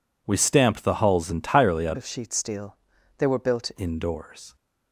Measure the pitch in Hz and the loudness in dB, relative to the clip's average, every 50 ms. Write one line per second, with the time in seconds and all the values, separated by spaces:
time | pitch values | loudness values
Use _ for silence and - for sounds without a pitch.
0 | _ _ _ _ _ - 104 - - - - 147 131 117 - - - 101 90 - | _ _ _ _ _ -4 0 0 0 2 4 4 4 4 2 0 -2 -2 0 2
1 | 113 104 95 87 82 85 85 82 - - - 143 127 98 82 80 82 80 80 - | 2 2 2 2 0 -2 -6 -6 -4 2 4 4 4 4 2 0 -2 -2 -4 -6
2 | - - - 123 117 - - - - - 107 101 104 98 _ _ _ _ _ _ | -8 -10 -10 -10 -10 -6 -6 -6 -6 -6 -8 -10 -10 -14 _ _ _ _ _ _
3 | _ _ _ _ 151 139 131 123 _ 127 120 117 - - - - 98 85 82 80 | _ _ _ _ 0 0 0 0 _ 0 -2 -2 -4 -10 -8 -6 -6 -4 -4 -2
4 | 82 85 82 76 - - - - - - _ _ _ _ _ _ _ _ | -4 -4 -4 -6 -10 -18 -20 -20 -20 -20 _ _ _ _ _ _ _ _